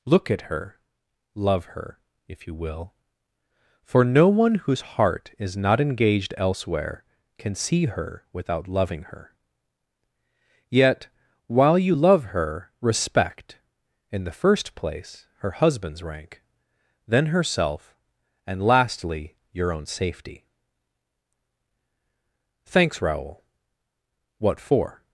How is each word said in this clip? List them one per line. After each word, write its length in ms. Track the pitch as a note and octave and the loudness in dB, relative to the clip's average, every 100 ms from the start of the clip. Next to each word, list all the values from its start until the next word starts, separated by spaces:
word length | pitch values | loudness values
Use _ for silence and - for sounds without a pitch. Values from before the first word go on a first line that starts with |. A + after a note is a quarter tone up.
Look 260 | - F3 - | 4 2 2
at 120 | G2+ | -4
her, 360 | - D#2 G2+ _ _ _ _ _ _ | -4 -8 -8 _ _ _ _ _ _
love 300 | G#2 G2 F#2+ | -4 0 0
her, 340 | - - - - _ _ _ | -2 -14 -14 -18 _ _ _
if 200 | F#2+ - | -16 -14
you 80 | |
will, 380 | E2 E2 D#2 F2 _ _ _ _ _ _ _ _ _ | -8 -8 -8 -12 _ _ _ _ _ _ _ _ _
for 200 | _ B2+ | _ 2
no 260 | B2 C3 F3+ | 4 6 6
one 260 | G#3 A#3 | 4 2
whose 260 | G#3+ - C3 | 2 0 -4
heart 500 | - - G2+ - - _ | -4 0 0 0 -10 _
is 180 | G2 | -8
not 240 | G2 G2 A2+ | -2 0 2
engaged 540 | D3 A#2+ A2 G#2 F#2+ - | 0 2 2 2 -2 -2
elsewhere 680 | F#2+ F#2+ - D#2+ D2+ - _ _ _ _ | -2 -2 -4 -6 -6 -10 _ _ _ _
can 160 | G#2+ | -8
see 320 | G2 - E3+ | -6 -2 0
her 380 | D#3 F#2 E2 E2 _ | 0 -2 -8 -12 _
without 340 | F2+ F2 E2 F#2+ | -10 -4 -6 -2
loving 360 | F#2+ F#2 E2 | -2 -2 -4
her. 320 | F2+ - - _ _ _ _ _ _ _ _ _ _ _ _ _ _ | -12 -18 -20 _ _ _ _ _ _ _ _ _ _ _ _ _ _
Yet, 380 | B2 C3 - - _ _ _ | 4 4 2 -8 _ _ _
while 320 | _ A#2+ C#3+ F3 | _ 4 4 4
you 180 | F#3 | 2
love 300 | D3 E3+ F#3+ | 4 6 4
her, 460 | G#2 F2+ D#2 D#2+ - _ | 2 -4 -4 -6 -12 _
respect, 760 | A#2 A2 - - F2 - - - _ _ _ _ _ | -2 0 0 0 0 -6 -20 -20 _ _ _ _ _
in 140 | G2+ | -8
the 80 | F2+ | -6
first 440 | - F#3 G3+ - | 0 2 2 -2
place, 520 | - D#2+ D2+ - - _ _ | -8 -8 -8 -14 -20 _ _
her 140 | G2+ | -8
husband's 500 | - E3 B2+ F2 D#2+ | 2 2 2 -10 -10
rank, 400 | E2 D2+ D#2 - _ _ _ _ _ _ - | -12 -14 -16 -20 _ _ _ _ _ _ 0
then 200 | A#2 D#3 | 0 2
herself, 680 | F3+ E3 - D#2 D2+ _ _ _ _ _ _ - | 0 -2 -2 -2 -2 _ _ _ _ _ _ -10
and 180 | F#2 | -2
lastly, 720 | G#2 B2+ A#2+ - E2+ D#2+ D#2 _ _ | 2 4 2 -4 -8 -8 -10 _ _
your 200 | F2+ F2 | -4 -4
own 120 | D#2+ | -4
safety." 600 | D2 - F2+ - - - _ _ _ _ _ _ _ _ _ _ _ _ _ _ _ _ _ _ _ _ _ _ | -10 -6 -6 -6 -18 -20 _ _ _ _ _ _ _ _ _ _ _ _ _ _ _ _ _ _ _ _ _ _
"Thanks, 380 | _ F#3 E3+ - | _ 2 2 0
Raoul." 400 | E2+ D2+ C#2 D2 _ _ _ _ _ _ _ _ _ _ | -2 -2 -8 -18 _ _ _ _ _ _ _ _ _ _
"What 220 | G#2 - | -2 -2
for?" 420 | - C3 D#2+ - _ | 0 0 0 -8 _